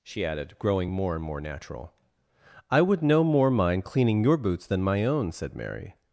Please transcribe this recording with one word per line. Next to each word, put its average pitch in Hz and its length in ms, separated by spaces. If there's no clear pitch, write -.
she 101 220
added, 78 320
growing 95 340
more 92 280
and 80 80
more 76 160
natural. 71 520
"I 139 100
would 185 220
no 156 220
more 139 260
mind 95 320
cleaning 113 400
your 147 140
boots 98 280
than 95 160
my 98 240
own," 123 280
said - 240
Mary. 55 380